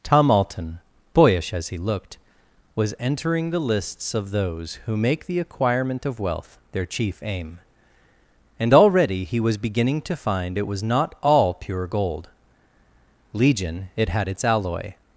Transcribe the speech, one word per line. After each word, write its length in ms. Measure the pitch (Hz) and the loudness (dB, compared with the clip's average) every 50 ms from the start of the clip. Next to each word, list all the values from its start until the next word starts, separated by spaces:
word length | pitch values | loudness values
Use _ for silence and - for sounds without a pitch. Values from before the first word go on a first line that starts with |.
| - | 0
Tom 280 | - 147 151 147 139 | 4 4 4 6 6
Alton, 480 | 113 101 98 - - - 82 80 82 85 _ _ _ _ _ _ _ | 4 4 2 0 -4 -10 -8 -8 -10 -14 _ _ _ _ _ _ _
boyish 400 | 165 165 123 95 87 78 - - | 6 6 6 6 2 -2 -4 -6
as 160 | 87 82 - | -6 -6 -6
he 80 | - | -8
looked, 400 | 85 90 107 107 95 - _ - - _ _ _ _ _ _ _ _ _ _ _ | -6 -4 -4 -4 -4 -6 _ -20 -20 _ _ _ _ _ _ _ _ _ _ _
was 180 | 110 107 104 - - | -2 -2 -2 -2 -4
entering 500 | 123 127 147 135 - 165 165 165 165 165 | -4 -4 -4 -2 -2 -2 -2 -2 -2 -2
the 100 | 165 175 | -4 -2
lists 540 | 156 - 110 101 - - - _ - - - | 0 0 0 0 -2 -6 -10 _ -10 -4 -4
of 180 | 110 101 98 | -4 -4 -2
those 480 | 101 104 98 90 82 82 82 80 - - - | -2 -2 -2 -2 -4 -6 -8 -10 -12 -10 -6
who 120 | 113 110 | -4 -2
make 280 | 107 110 120 151 160 - | 0 0 0 0 -2 -4
the 140 | - 175 175 | -6 -4 -4
acquirement 680 | 175 _ - - 135 123 120 127 131 131 127 127 - | -4 _ -4 -2 0 0 2 0 -2 -4 -6 -4 -6
of 140 | 143 123 113 | -6 -6 -4
wealth 380 | 101 90 80 82 - - - _ _ _ | -4 -4 -4 -4 -8 -12 -20 _ _ _
their 140 | - 95 92 | -6 -6 -4
chief 360 | - - - 117 101 90 - | -4 -4 -4 -4 -4 -4 -6
aim; 380 | - 107 98 90 82 80 85 85 _ _ _ _ _ _ _ _ _ _ _ _ _ _ _ _ _ _ _ _ | -8 -6 -6 -6 -8 -10 -14 -18 _ _ _ _ _ _ _ _ _ _ _ _ _ _ _ _ _ _ _ _
and 140 | 113 120 127 | 2 8 8
already 500 | 151 208 208 180 185 165 107 95 92 92 | 8 8 8 6 4 2 2 0 -4 -4
he 160 | - 120 117 | -2 -2 0
was 180 | 110 113 110 | 0 0 0
beginning 440 | 101 107 113 104 117 117 127 143 156 | 0 -4 -4 0 0 0 0 0 -2
to 140 | 151 - 175 | -4 -6 -8
find 420 | - - 113 98 95 90 90 90 | -4 -2 -2 -2 -2 -2 -2 -4
it 100 | 101 104 | -4 -4
was 180 | - 101 95 104 | -4 -4 -4 -2
not 320 | 110 120 135 160 - - _ - | 0 0 0 0 -2 -6 _ 0
all 300 | 147 151 143 107 90 87 | 4 4 4 4 2 0
pure 340 | - - - 95 92 92 | -4 -8 -6 -6 -6 -4
gold; 420 | 87 - 104 101 90 78 80 90 - _ _ _ _ _ _ _ _ _ _ _ _ _ _ _ _ _ _ _ _ - | -2 -2 -2 -2 -2 -4 -6 -10 -16 _ _ _ _ _ _ _ _ _ _ _ _ _ _ _ _ _ _ _ _ -2
legion 560 | 104 123 143 135 95 92 82 80 90 95 92 _ | 2 2 2 2 0 -4 -6 -6 -8 -10 -8 _
it 140 | - 110 90 | -2 -2 0
had 180 | 92 110 98 | 0 -2 -2
its 160 | 92 98 - - | -2 -4 -2 0
alloy. 500 | 120 113 110 98 90 85 90 92 95 - _ _ _ _ | 0 0 0 0 -2 -4 -6 -8 -10 -14 _ _ _ _